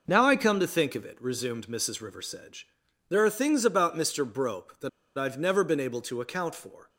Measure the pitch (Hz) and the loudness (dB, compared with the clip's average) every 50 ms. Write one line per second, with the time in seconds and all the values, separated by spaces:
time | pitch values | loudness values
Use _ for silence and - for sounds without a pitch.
0 | _ - 180 214 254 277 277 - - 220 208 196 180 - - 170 151 135 - 113 | _ 4 4 6 6 6 6 6 4 2 4 4 0 2 2 0 0 0 -2 -8
1 | 98 - - - 120 127 123 120 123 123 117 113 107 107 117 110 - - 107 - | -10 -10 -16 -8 -6 -4 -4 -2 -4 -6 -6 -8 -8 -8 -6 -4 -4 -4 -6 -8
2 | - 101 90 92 - - - 180 - - - - - _ _ _ _ _ _ _ | -12 -12 -12 -12 -12 -12 -12 -12 -16 -18 -20 -20 -20 _ _ _ _ _ _ _
3 | _ _ 175 202 220 214 208 - 269 294 302 269 220 233 175 190 175 165 - 160 | _ _ 2 4 4 4 2 2 2 2 2 4 2 4 4 4 2 2 2 -2
4 | 156 - - - 143 120 101 131 135 120 104 90 - - - _ - 135 _ _ | -2 -2 0 -2 -4 -4 -2 -4 -2 -2 -4 -6 -10 -16 -16 _ -10 -10 _ _
5 | _ _ _ 139 135 135 117 131 160 185 190 202 190 151 160 143 135 127 120 120 | _ _ _ -4 -4 -4 -4 -2 0 2 2 2 2 2 0 0 0 -4 -4 -6
6 | 113 - 127 120 123 - - 185 175 160 - - - 98 80 - - _ _ | -6 -6 -6 -6 -6 -6 -6 -4 -4 -4 -6 -10 -16 -18 -20 -20 -20 _ _